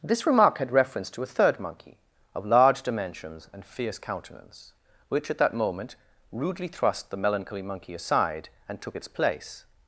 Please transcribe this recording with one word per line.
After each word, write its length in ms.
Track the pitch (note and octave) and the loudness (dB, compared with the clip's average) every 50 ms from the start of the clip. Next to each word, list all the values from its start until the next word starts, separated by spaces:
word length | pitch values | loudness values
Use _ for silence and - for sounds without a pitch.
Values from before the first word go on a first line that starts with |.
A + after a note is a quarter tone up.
| - | 0
This 220 | C#3+ A3+ A#3 - | 0 -2 0 2
remark 320 | E4+ C4 A3 G#3+ D#3 - | 4 6 6 6 6 4
had 140 | - C#3 B2 | 0 -4 2
reference 400 | B2 C3+ C3 - - G#2 F#2 - | 4 4 4 4 -2 -8 -8 -8
to 120 | - - B2+ | -8 -8 -10
a 40 | |
third 320 | - - - G#3 E3 - - | -6 2 4 4 4 4 0
monkey, 400 | G2 E2+ D#2+ - - - - _ _ _ _ _ _ _ _ | -8 -10 -10 -12 -20 -20 -20 _ _ _ _ _ _ _ _
of 100 | - G2 | -8 0
large 380 | G#2 A2+ B2 C3 C3+ C3 - | 4 6 8 8 8 6 2
dimensions 680 | - B2 A#2 G#2+ G2 F2+ E2+ - - D#2+ D#2+ D#2+ - - - | -4 -4 -4 -2 -4 -6 -8 -12 -12 -12 -14 -14 -16 -16 -18
and 100 | G2+ G2 | -18 -18
fierce 360 | - - - A#2+ A2 G2+ - | -14 -8 -6 -6 -6 -6 -8
countenance, 760 | - - G2+ F2 - - - A1 - - - - - - _ _ _ _ _ _ _ _ | -8 -8 -8 -8 -8 -12 -18 -18 -20 -20 -20 -20 -20 -20 _ _ _ _ _ _ _ _
which 200 | C#3 D3 D3 - | -4 -4 -2 -4
at 80 | D3+ | 0
that 160 | - D3 - - | 2 2 2 2
moment 420 | A#2 A2 G2+ F2+ F#2 A2 B2+ - _ _ _ _ _ _ _ | 0 -2 -2 -2 -6 -10 -12 -14 _ _ _ _ _ _ _
rudely 360 | - A2+ C3+ F3+ F3 - F3 | -8 -4 -4 -4 -4 -6 -8
thrust 440 | E3+ - - - G#2+ F#2+ - - _ | -10 -4 0 0 0 0 0 -10 _
the 60 | - | -6
melancholy 440 | G2 G2 G#2 G#2 G2 F#2+ - G#2+ G2 | 0 0 0 0 0 -4 -6 -10 -8
monkey 320 | F#2+ G2 G2 F#2 - - E2+ | -8 -8 -8 -8 -10 -12 -12
aside, 560 | E2+ - - D3+ B2+ G2+ E2 D#2 D#2+ E2 - _ _ _ | -12 -2 2 2 4 4 2 0 -6 -10 -14 _ _ _
and 140 | - G#2 G2+ | -12 -12 -10
took 160 | - A2+ - | -10 -10 -10
its 140 | F2+ - - | -10 -12 -10
place. 560 | _ - D#3+ A#2+ D#2+ - - - - - _ _ _ _ _ | _ 0 0 0 0 -2 -10 -16 -18 -18 _ _ _ _ _